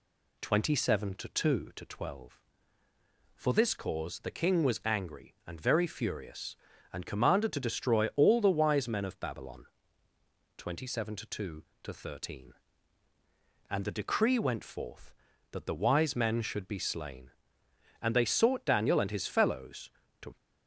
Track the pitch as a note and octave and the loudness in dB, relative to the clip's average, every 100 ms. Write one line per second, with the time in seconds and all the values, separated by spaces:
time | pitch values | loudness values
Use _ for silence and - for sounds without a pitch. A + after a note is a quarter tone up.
0 | _ _ _ _ - G#2+ G#2+ D3 - G#2 | _ _ _ _ 0 0 2 0 2 2
1 | G2+ F#2 - - D#3+ A2+ - - - - | 2 -6 -6 0 2 0 -2 -12 -14 -8
2 | E2+ C#2 B1+ - _ _ _ _ _ _ | -8 -8 -14 -20 _ _ _ _ _ _
3 | _ _ _ _ C3 A#2 A#3 - - D#2+ | _ _ _ _ 2 4 2 0 -2 -2
4 | D#2+ - - - F3 F3+ C#3+ A2+ A2 G#2+ | -4 -6 -8 -2 2 4 2 2 0 -2
5 | F2 C#2+ C2 _ - E2 F#2+ D#3+ F3 - | -2 -10 -16 _ -12 -2 2 4 2 -2
6 | G#2+ D2+ B1+ - - - _ - _ F#2+ | -2 -2 -8 -12 -12 -14 _ -20 _ -8
7 | F2 G#2 B2+ F#3+ G#3 D3 A#2+ - - A2 | -4 2 4 4 2 -2 -4 -2 2 2
8 | G#2+ - E3 A#3 G3+ D#3 D#3 D3 B2 G#2+ | 2 4 6 6 4 4 2 2 0 -2
9 | G2 - D#2+ C#2 C2 B1+ - _ _ _ | -2 -4 -8 -6 -10 -12 -18 _ _ _
10 | _ _ _ _ _ - - E2+ B2+ - | _ _ _ _ _ -10 -8 -6 -6 -4
11 | G#2 G#2 - - F#2+ D#2 - _ - F2+ | -4 -6 -8 -6 -4 -6 -12 _ -12 -8
12 | E2+ C#2+ - C#2+ C2 - _ _ _ _ | -8 -8 -8 -10 -12 -20 _ _ _ _
13 | _ _ _ _ _ _ _ G2+ G2 F#2 | _ _ _ _ _ _ _ -2 -2 -4
14 | - - A#3 B3+ C#3+ A#2 - - B1+ - | -2 2 4 4 2 -2 -4 -8 -8 -8
15 | - - _ _ _ F#2 E2+ D#2+ G#2+ C#3+ | -18 -20 _ _ _ -6 -4 0 4 4
16 | D#3 B2 A2+ A#2 A2 G#2+ F#2 G2 - E2+ | 2 2 2 0 -2 -6 -4 -6 -4 -4
17 | D2+ C2 C2 _ _ _ _ _ _ _ | -6 -10 -16 _ _ _ _ _ _ _
18 | A2+ A#2+ A#2+ - A#3 C4 - A2+ A2+ E3 | 2 2 2 4 4 4 2 2 4 2
19 | G2 G2 - - F#3 C2+ C2+ - - _ | 2 -2 -2 2 2 0 -6 -14 -16 _
20 | _ _ - B1+ _ _ | _ _ -16 -16 _ _